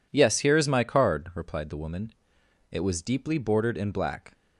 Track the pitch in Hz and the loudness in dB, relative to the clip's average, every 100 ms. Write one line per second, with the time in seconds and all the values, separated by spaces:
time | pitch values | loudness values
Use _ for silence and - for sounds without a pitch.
0 | _ 131 120 - 143 151 143 131 117 139 | _ 4 4 4 2 2 2 0 2 2
1 | 117 76 85 85 - 80 76 76 78 85 | 4 2 -4 -10 -8 -8 -6 -8 -8 -8
2 | 113 _ _ _ _ _ _ - 95 85 | -10 _ _ _ _ _ _ -4 -2 -2
3 | - 135 156 160 110 107 117 101 101 95 | -2 -4 -2 -4 0 0 0 -2 -4 -2
4 | 80 - - _ _ | -4 -6 -16 _ _